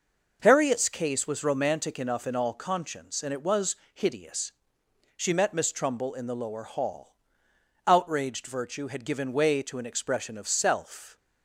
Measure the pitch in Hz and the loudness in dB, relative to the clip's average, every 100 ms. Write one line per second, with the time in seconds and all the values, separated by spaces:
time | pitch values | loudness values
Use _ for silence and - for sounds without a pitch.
0 | _ _ _ _ 202 277 294 240 - - | _ _ _ _ 8 8 6 2 0 0
1 | 160 135 - 139 147 135 143 156 160 147 | -2 -2 -2 -2 0 2 2 0 -2 -4
2 | 123 120 135 123 120 113 - 185 160 95 | -2 -2 -2 0 -2 -2 -4 -4 -4 -12
3 | - - 143 139 160 208 185 - _ - | -10 -8 -4 -4 0 0 0 -6 _ -2
4 | 185 117 78 - - _ _ _ _ _ | -2 -2 -10 -8 -8 _ _ _ _ _
5 | _ - - 175 208 165 160 - 143 120 | _ -6 0 2 2 2 -2 -2 -4 -2
6 | 131 127 120 120 117 110 110 - 117 76 | -4 -6 -6 -4 -4 -6 -8 -4 -4 -4
7 | - _ _ _ _ _ _ _ - 180 | -18 _ _ _ _ _ _ _ 6 6
8 | 175 151 135 117 - 127 120 - 139 131 | 6 -2 -2 -6 -6 -6 -6 -6 -6 -6
9 | 120 139 135 127 156 143 135 131 117 - | -4 -4 -2 2 4 2 -2 -8 -6 -6
10 | - 123 - 107 98 - 196 113 - - | -2 -2 -2 -10 -4 0 2 0 -4 -18
11 | - - _ _ | -18 -20 _ _